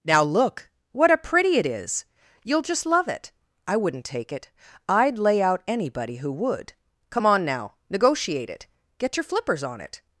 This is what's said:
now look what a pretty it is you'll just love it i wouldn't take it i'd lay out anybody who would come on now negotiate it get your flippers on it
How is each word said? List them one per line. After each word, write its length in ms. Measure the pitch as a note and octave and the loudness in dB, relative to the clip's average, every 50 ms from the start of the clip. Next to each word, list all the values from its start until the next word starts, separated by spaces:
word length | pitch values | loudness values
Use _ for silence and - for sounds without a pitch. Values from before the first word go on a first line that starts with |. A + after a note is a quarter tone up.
| _ | _
now 200 | D#3+ D#3 D3+ D3+ | 4 4 4 4
look 480 | D3 D3+ G#3 C4+ - _ - - _ _ _ _ _ | 4 2 2 2 2 _ -8 -20 _ _ _ _ _
what 200 | _ B3 D#4 E4+ | _ 2 4 4
a 60 | E4 | 4
pretty 400 | D#4+ - - D#4+ F4 F#4 F#4+ F4 | 2 0 0 0 2 2 4 2
it 80 | B3+ D#3+ | 2 0
is 400 | C3+ A#2 G#2 F2+ - - - - _ _ _ _ _ _ _ _ | 0 -4 -6 -6 -6 -8 -8 -8 _ _ _ _ _ _ _ _
you'll 200 | A3 C#4+ D#4+ - | -2 -2 0 0
just 220 | - E4+ - - | -2 -4 -4 0
love 220 | E4 E4+ F4 F4 | 0 0 0 0
it 240 | - - - - - _ _ _ _ _ _ _ | -2 -6 -8 -10 -18 _ _ _ _ _ _ _
i 100 | - G3 | -2 -2
wouldn't 280 | A3+ G#3 F3 C#3 C3 - | 0 0 -2 -4 -6 -12
take 260 | - C#3 A#2+ A#2 - D3 | -8 -8 -8 -6 -6 -10
it 160 | C3 - _ _ _ _ - - - _ - | -12 -12 _ _ _ _ -20 -20 -12 _ 2
i'd 280 | F#3 G#3+ B3+ C#4+ B3 | 2 4 4 2 0
lay 240 | G#3+ G#3 G#3 G#3 G3+ | 2 2 2 4 4
out 220 | F#3+ F#3 F#3 F3+ _ | 2 2 0 0 _
anybody 500 | - A3+ A#3+ F#3 C3 _ B2 A#2 A#2 A#2+ | -4 -4 -4 -4 -6 _ -6 -8 -8 -8
who 140 | B2 C#3+ C#3+ | -6 -6 -6
would 420 | C3+ D3+ A3+ C4 F#3+ G2 - - _ _ _ _ _ _ _ _ | -4 -2 -2 -4 -4 -4 -8 -16 _ _ _ _ _ _ _ _
come 160 | - A#3+ G#3+ | -4 0 2
on 200 | G#3+ G3+ G3 F3 | 4 2 2 2
now 300 | D3 C3+ B2 G#2+ - _ _ _ _ | -2 -4 -4 -6 -12 _ _ _ _
negotiate 600 | F3 G3 A#3 C4 D4+ - - - D#3 C3+ A#2+ G#2 | 0 4 4 4 4 2 -4 -4 -4 -4 -6 -8
it 180 | - - - _ _ _ _ _ _ | -12 -14 -16 _ _ _ _ _ _
get 180 | _ B3 B3+ - | _ -6 -4 -4
your 80 | E4 D#4 | -4 -6
flippers 400 | - F4+ A4 A#4 - F#3 C#3+ C#3 | -2 -4 -4 -2 -2 -4 -4 -4
on 160 | B2+ A#2+ G#2+ | -8 -8 -10
it 220 | D#2 - - - _ _ _ _ | -14 -16 -16 -20 _ _ _ _